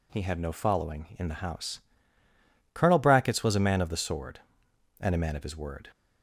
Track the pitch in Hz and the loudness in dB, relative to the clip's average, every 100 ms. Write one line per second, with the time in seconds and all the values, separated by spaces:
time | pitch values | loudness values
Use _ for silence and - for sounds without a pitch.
0 | _ 113 90 85 82 - 110 92 80 76 | _ -6 -4 -4 -4 -2 0 0 -2 -10
1 | 80 - 87 78 90 82 - - _ _ | -12 -8 -8 -6 -8 -8 -10 -12 _ _
2 | _ _ _ _ _ _ _ - 170 175 | _ _ _ _ _ _ _ 2 4 6
3 | 143 135 - 110 113 101 98 95 85 82 | 8 6 4 0 2 4 4 2 0 -4
4 | - 78 64 - _ _ _ _ _ _ | -4 -6 -8 -16 _ _ _ _ _ _
5 | 101 85 80 76 73 78 73 - - _ | -2 0 0 -4 -8 -10 -10 -12 -18 _
6 | _ _ | _ _